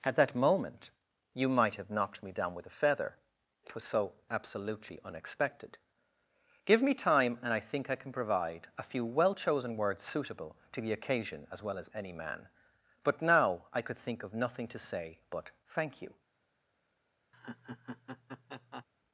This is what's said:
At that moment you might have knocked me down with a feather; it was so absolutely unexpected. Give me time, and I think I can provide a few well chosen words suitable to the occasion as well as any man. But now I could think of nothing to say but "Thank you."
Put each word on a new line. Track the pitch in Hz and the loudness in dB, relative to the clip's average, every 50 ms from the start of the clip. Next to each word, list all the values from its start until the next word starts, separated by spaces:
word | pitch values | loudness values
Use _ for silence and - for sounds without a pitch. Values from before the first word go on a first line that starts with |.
| - | 0
At | 135 123 | 2 6
that | - 143 - - | 6 6 6 6
moment | 123 131 151 185 190 113 73 - - - - _ _ _ _ _ _ _ _ _ | 4 4 6 6 4 0 -4 -8 -12 -18 -18 _ _ _ _ _ _ _ _ _
you | 127 131 | 0 2
might | 131 131 127 117 107 - | 4 6 6 6 6 4
have | - 92 95 | -4 -8 -2
knocked | 104 104 101 98 - - - | 0 0 0 0 -2 -12 -12
me | 98 | -8
down | 90 107 95 87 90 | -2 -2 -2 -2 -2
with | 90 - | -6 -12
a | 95 - | -14 -4
feather; | - 151 147 143 - - - - _ _ _ _ _ _ _ _ _ _ | 2 2 2 4 2 -2 -6 -6 _ _ _ _ _ _ _ _ _ _
it | - - | -14 -12
was | 113 - | -10 -8
so | - - 110 101 92 - _ _ _ | 0 0 0 0 0 -6 _ _ _
absolutely | 117 107 - - - 107 101 104 110 104 - - 90 - - | -4 -4 -4 -6 -8 -4 -4 -4 -6 -6 -10 -16 -16 -12 -12
unexpected. | 95 87 80 - - - - 147 - - _ - - - - _ _ _ _ _ _ _ _ _ _ _ _ _ _ _ _ _ | -12 -12 -10 -12 -12 -2 -2 -2 -2 -2 _ -18 -18 -18 -20 _ _ _ _ _ _ _ _ _ _ _ _ _ _ _ _ _
Give | - 208 226 | 4 4 6
me | 262 285 269 | 6 2 0
time, | - - 185 156 143 127 120 120 - - | 2 4 6 6 6 6 4 2 -2 -2
and | 120 113 | 0 0
I | 107 | 0
think | - - - 139 131 | -2 -4 -4 -4 -2
I | - 131 | -4 -6
can | 127 - 135 | -6 -6 -8
provide | 127 135 120 107 104 92 85 82 82 85 - - _ - | -6 -4 0 2 2 2 2 0 -4 -8 -14 -14 _ -14
a | 127 | -12
few | - - 127 117 | -6 -4 -2 -2
well | 117 120 147 170 190 202 | 0 2 4 4 4 2
chosen | - - 175 151 139 123 120 113 | 2 0 0 0 2 0 -4 -2
words | 107 104 101 98 - | 0 0 0 0 -2
suitable | - - - 151 139 - 98 - 82 78 - _ _ _ | -6 -4 -4 -4 -4 -4 -8 -10 -10 -12 -12 _ _ _
to | - 131 | -8 -6
the | 113 110 | -2 -2
occasion | 107 107 - - 135 117 107 - 85 73 71 - | -4 -4 0 -2 0 0 0 -4 -10 -12 -12 -12
as | 95 90 | -12 -8
well | 101 104 98 | -6 -6 -6
as | 95 82 - - | -6 -8 -8 -10
any | 107 104 92 87 | -8 -8 -8 -10
man. | 80 80 78 - - - - _ _ _ _ _ _ _ _ _ _ _ | -8 -8 -8 -8 -8 -10 -20 _ _ _ _ _ _ _ _ _ _ _
But | 143 139 - | 0 0 2
now | 160 165 170 160 131 101 90 87 - - - | 4 6 6 8 6 4 2 -2 -8 -4 -4
I | 123 117 | -4 -4
could | - 117 | -4 -8
think | - - 127 117 120 - | -8 -6 -8 -6 -6 -8
of | 95 104 | -8 -2
nothing | 113 123 120 123 - 120 110 | -2 -2 -2 -2 -6 -8 -8
to | - 117 | -8 -10
say | - - - 90 82 82 82 _ _ _ | -8 -6 -6 -6 -6 -8 -12 _ _ _
but | - 82 - - _ _ _ | -8 -8 -8 -10 _ _ _
"Thank | _ - 170 156 147 - - | _ -4 -4 -4 -4 -8 -14
you." | - - - _ _ _ _ _ _ _ _ _ _ _ _ _ _ _ _ _ _ _ _ _ _ _ _ _ - - - _ _ - - - _ - 120 _ _ - 131 _ _ _ 135 - _ _ 139 127 _ _ - 127 - _ _ _ _ _ | -16 -16 -16 _ _ _ _ _ _ _ _ _ _ _ _ _ _ _ _ _ _ _ _ _ _ _ _ _ -16 -16 -16 _ _ -16 -16 -14 _ -16 -16 _ _ -16 -16 _ _ _ -18 -18 _ _ -18 -18 _ _ -16 -16 -16 _ _ _ _ _